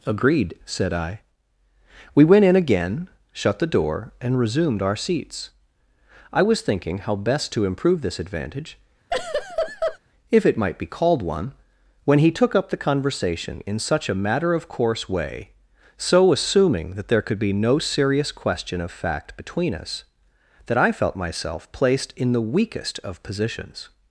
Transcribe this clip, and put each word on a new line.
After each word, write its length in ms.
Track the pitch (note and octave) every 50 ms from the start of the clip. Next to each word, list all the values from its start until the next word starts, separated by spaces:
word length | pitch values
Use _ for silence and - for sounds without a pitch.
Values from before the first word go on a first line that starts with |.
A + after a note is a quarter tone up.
| _
"Agreed," 520 | C3+ G#2+ G#2 - C#3 E3 D#3 G2+ E2+ - _ -
said 280 | - - - G2+ F2+ F#2
I. 280 | E2+ E2 E2 G#2+ - _ _ _ _ _ _ _ _ _ _ _ _ _ _ - - - - _
We 80 | D3 D3+
went 220 | D#3 G3 G#3+ G3+
in 100 | F3+ F3+
again, 520 | F#3+ F3 C#3 G#2 F2+ E2+ F2+ G#2 D#3 F3+ - _ _ _ _
shut 280 | _ - - G#2+ G#2 -
the 80 | E3+
door, 460 | E3 - G2+ D#2+ D#2 D#2 F2+ G#2+ - _ _
and 200 | B2 B2 B2+ B2+
resumed 420 | A#2+ G#2+ A2+ D3+ F3 D#3 A2 G2
our 140 | F#2+ F#2+ G#2
seats. 560 | - - - F3+ C#3 - - - - - - _ _ _ _ _ _ _ _ _ _ _ _ - - - _ -
I 80 | D3+
was 200 | F#3 A3 A3+ -
thinking 380 | - - G#2+ F2+ - E2+ F2 G2+
how 160 | - A#2 G#2+
best 360 | G2+ G2+ A2+ C3+ D3+ - - -
to 120 | B2 G#2
improve 360 | F#2+ F#2 - - F3 F#3 E3
this 180 | C#3 F2+ - -
advantage, 600 | F2 F2+ F#2+ D#2+ C2+ B1+ - C#3 D#3+ - - _ _ _ _ _ _ _ E5+ - F5 E5+ D#5 C#5+ G5+ F#5+ F5 D#5 D#5+ - A5 G5+ - D#5 - _ _ _ _ _ _ _
if 140 | - A3 -
it 120 | E3+ -
might 200 | - G#2 F2+ D#2
be 80 | - F#2+
called 360 | - - - E3+ E3+ F3 C3+
one, 320 | F#2 D#2+ D#2 D#2 - D3 - _ _ _ _ _ _ _ _ _ _
when 160 | C#3 C#3+ D3
he 120 | D3+ E3
took 240 | D#3+ - B3+ A#3+ -
up 140 | G3 F#3 -
the 80 | -
conversation 840 | - - D3+ C#3 C#3 C3+ C#3 - - - F2+ E2+ - - - - - -
in 140 | F#2+ G#2 A2+
such 300 | - - D#3 D3+ - -
a 60 | G2
matter 380 | F#2+ G2 G#2 A2+ C#3+ E3+ E3+ E3+
of 140 | D#3+ -
course 400 | _ - - A#2+ A2+ A2+ - -
way, 440 | - F#2+ F2 D2+ C#2 B1+ B1 - _ _ _ _ _ _ _ _ _ _
so 340 | _ - - - F3+ F#3+ F#3
assuming 640 | D3 - - - - G3 G3 F3+ A#2+ E2+ D#2+ F#2+ F#2+
that 120 | G#2 G2
there 140 | - A#2+ G#2+
could 180 | - - A2 G2+
be 140 | A2 G2+ G2
no 240 | G2+ G#2+ A#2 C3+
serious 540 | D#3+ - - - - C#3 C3+ C#3 C#3 D3 -
question 500 | - - - G2+ F2 - - - F#2 F2
of 100 | E2+ E2+
fact 440 | - - - F2 D#2 D2 - - -
between 380 | - - - - E3+ F3+ D#3 F#2+
us, 300 | D#2 - - - - - _ _ _ _ _ _ _ _ _ _ _ -
that 120 | - A#2+
I 140 | A#2+ D#3+ A3+
felt 240 | A3 - - E2+ -
myself 560 | G2 F2+ E2+ E2 - - D#2+ E2 E2+ - _
placed 420 | - - C#3 B2+ C3 C3+ - - -
in 160 | - C3 B2
the 100 | B2 A#2+
weakest 560 | A2 G#2+ B2+ F#3+ A3+ A3 - - - - - -
of 220 | - G2+ F#2 -
positions. 680 | - - G2 G2+ G#2+ A#2 - - - - - - - - _ _ _ _